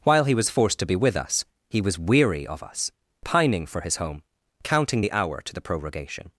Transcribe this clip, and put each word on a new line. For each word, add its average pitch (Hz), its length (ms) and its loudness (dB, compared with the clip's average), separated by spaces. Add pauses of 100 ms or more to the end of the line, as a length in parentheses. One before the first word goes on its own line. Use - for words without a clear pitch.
While 151 200 6
he 135 100 2
was 113 160 2
forced 110 300 2
to 98 60 0
be 92 100 0
with 107 200 2
us, - 300 -4 (240)
he 113 100 0
was 95 200 -2
weary 92 480 2
of 76 160 -10
us, - 280 -8 (320)
pining 120 440 2
for 85 140 -6
his 85 180 -4
home, 76 260 -6 (400)
counting 147 400 0
the 101 120 0
hour 90 340 -2
to - 80 -12
the 85 80 -8
prorogation. 76 760 -6